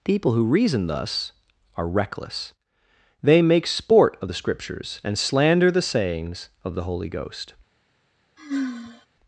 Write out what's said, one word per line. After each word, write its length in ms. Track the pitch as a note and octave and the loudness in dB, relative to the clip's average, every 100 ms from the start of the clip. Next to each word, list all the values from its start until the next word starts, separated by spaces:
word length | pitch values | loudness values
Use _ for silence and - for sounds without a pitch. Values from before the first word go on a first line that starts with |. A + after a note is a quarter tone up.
People 280 | - G3+ D3+ | 0 0 2
who 120 | A2+ | 2
reason 440 | A2+ D#3+ A#3+ B2 E2+ | 4 4 2 0 -2
thus 440 | C#2+ - - - _ _ _ _ - | -4 -6 -8 -10 _ _ _ _ -6
are 100 | E2+ | -2
reckless. 640 | F#2+ F#2+ - - - - _ _ _ _ _ _ _ | -2 -2 -8 -12 -12 -14 _ _ _ _ _ _ _
They 220 | - E3 | 4 6
make 240 | E3 E3+ E3 | 6 4 2
sport 500 | - - A3 D3+ - | -8 4 6 6 2
of 100 | F#2 | -10
the 60 | |
Scriptures 680 | F2+ - - - - - - | -6 -4 -6 -8 -12 -12 -10
and 140 | G#2 G#2 | -6 -4
slander 520 | - C3+ D3+ F3 F3+ | -2 2 4 4 4
the 100 | F3+ | 2
sayings 680 | F3 B2 F#2 E2 E2 F2 - _ | -2 -2 -2 -4 -8 -12 -18 _
of 100 | - | -8
the 100 | F2+ | -6
Holy 260 | F2 F2 F2 | -6 -6 -6
Ghost. 460 | E2+ - - - _ _ _ _ _ _ _ _ _ D4+ C#4 C4 A#3+ A#3 A#3 _ _ | -8 -10 -12 -16 _ _ _ _ _ _ _ _ _ -8 -4 -4 -8 -16 -20 _ _